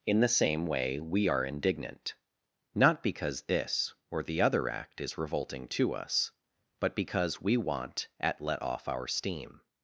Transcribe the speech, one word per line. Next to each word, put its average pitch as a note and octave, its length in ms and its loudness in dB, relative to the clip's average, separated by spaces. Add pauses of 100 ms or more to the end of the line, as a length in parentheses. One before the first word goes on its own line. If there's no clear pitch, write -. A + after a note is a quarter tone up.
In G#2+ 140 4
the A#2+ 80 8
same E2 380 2
way C2+ 340 0
we F2 280 0
are C#2 180 2
indignant, D2 680 -2 (600)
not D3 300 4
because D2+ 380 -2
this - 520 -2 (160)
or D#2+ 120 -2
the E2 180 -2
other G2 300 2
act G#1+ 300 -10
is C#2+ 180 -6
revolting D2 500 -4
to G2+ 260 0
us, - 380 -2 (480)
but F#2+ 160 0
because F2+ 460 0
we A2 160 2
want C#2+ 500 -2 (120)
at - 200 0
let D2+ 220 -2
off - 260 -4
our B1+ 180 -4
steam. D2+ 540 -6 (240)